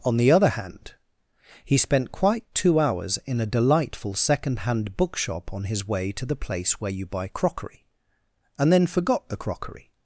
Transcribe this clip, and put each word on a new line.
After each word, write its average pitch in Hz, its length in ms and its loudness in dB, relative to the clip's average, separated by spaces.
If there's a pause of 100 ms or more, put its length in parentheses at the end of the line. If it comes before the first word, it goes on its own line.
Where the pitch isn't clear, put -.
On 117 140 2
the 120 140 6
other 180 180 6
hand - 460 -8 (680)
he 139 120 2
spent 131 340 0
quite 214 420 0
two 165 260 4
hours 95 460 0
in 123 140 -2
a 113 60 0
delightful 120 680 0
second 131 460 -2
hand 107 380 -2
bookshop 98 560 -4
on 98 120 -6
his 98 220 -4
way 98 260 -2
to - 120 -8
the 139 100 -4
place 92 440 -4
where 101 120 -4
you 95 140 -6
buy 95 220 -6
crockery, - 580 -4 (720)
and 147 140 4
then 180 160 6
forgot 185 420 -2
the 98 80 -6
crockery. - 540 -8 (140)